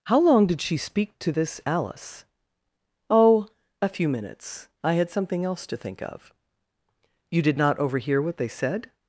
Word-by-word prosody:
"How 245 +7 +5
long 275 -11 +7
did 175 -5 -2
she 165 - -1
speak 205 +7 -4
to 170 - -2
this 160 0 -2
Alice?" - - -5 0.8
"Oh, 225 -1 +7 0.3
a 200 - +2
few 185 -4 -2
minutes. 115 -8 -7 0.2
I 165 +2 +2
had 175 0 +1
something 185 -2 -3
else 185 -1 -5
to - - -7
think 95 -5 -12
of." - - -12 1.0
"You 170 0 +1
did 150 -1 +1
not 145 -2 +2
overhear 140 0 0
what 170 +3 -4
they 120 - -3
said?" - - -5
170 Hz, 170 wpm, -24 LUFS, 145-200 Hz, 1.0 s, long